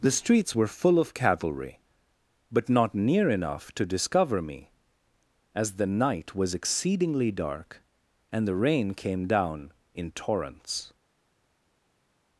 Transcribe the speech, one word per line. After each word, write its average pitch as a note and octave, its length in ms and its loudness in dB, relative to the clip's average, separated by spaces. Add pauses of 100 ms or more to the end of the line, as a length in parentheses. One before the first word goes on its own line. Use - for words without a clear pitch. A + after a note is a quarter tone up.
The C3 100 4
streets A3+ 440 2
were A2 140 4
full F3 300 4
of D#3+ 140 2
cavalry, D#2 680 -2 (720)
but A#2 200 0
not A#2 240 4
near D3 340 2
enough E2+ 460 -2
to A2 100 -2
discover G2+ 560 0
me, C#2+ 320 -10 (840)
as G#2 180 -2
the G2 140 0
night G2+ 480 -2
was F#2+ 200 0
exceedingly D#3 800 -2
dark D#2+ 520 -8 (480)
and A2 160 0
the F#2 80 0
rain A2+ 380 0
came F#2 340 -4
down D#2+ 440 0 (220)
in E2+ 180 -8
torrents. - 840 -6 (1500)